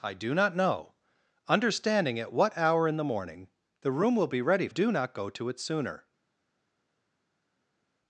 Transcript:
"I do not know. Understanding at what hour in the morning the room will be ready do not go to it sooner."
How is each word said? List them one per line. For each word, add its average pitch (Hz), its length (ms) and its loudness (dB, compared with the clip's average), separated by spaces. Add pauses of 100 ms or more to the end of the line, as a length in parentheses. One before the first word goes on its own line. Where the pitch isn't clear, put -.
"I 104 100 -6
do 110 200 -4
not 185 220 2
know. 160 380 0 (540)
Understanding 196 720 0
at 113 140 -8
what 190 240 2
hour 165 300 2
in 156 100 0
the 151 60 -2
morning 95 460 -4 (320)
the 139 100 0
room 196 240 2
will 190 120 4
be 135 140 0
ready 165 280 2
do 220 240 0
not 135 220 -2
go 101 160 -6
to 117 180 -6
it 123 120 -6
sooner." 139 460 -4 (2000)